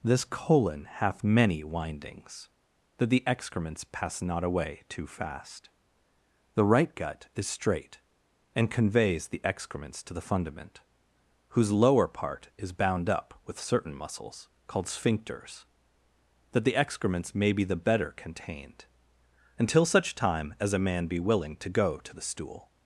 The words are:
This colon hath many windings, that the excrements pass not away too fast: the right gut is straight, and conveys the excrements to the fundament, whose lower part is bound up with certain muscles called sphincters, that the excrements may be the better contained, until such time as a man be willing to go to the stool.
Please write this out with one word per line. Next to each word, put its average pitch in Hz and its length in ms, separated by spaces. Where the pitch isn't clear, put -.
This 123 220
colon 92 600
hath - 380
many 104 400
windings, 78 880
that 120 140
the 127 160
excrements 85 560
pass - 360
not 87 240
away 87 460
too - 160
fast: - 640
the 107 100
right 117 300
gut - 400
is 104 120
straight, - 540
and 117 160
conveys 104 560
the - 180
excrements - 560
to - 140
the - 120
fundament, 85 540
whose 110 220
lower 110 360
part - 500
is 90 160
bound 92 380
up - 340
with - 140
certain - 340
muscles - 560
called 92 220
sphincters, - 800
that 117 120
the 123 100
excrements 92 600
may 104 160
be 101 120
the 92 120
better 90 380
contained, - 720
until 160 260
such 180 300
time 80 440
as 101 140
a 95 120
man 90 200
be 85 140
willing 87 380
to - 120
go 90 300
to - 160
the - 120
stool. - 440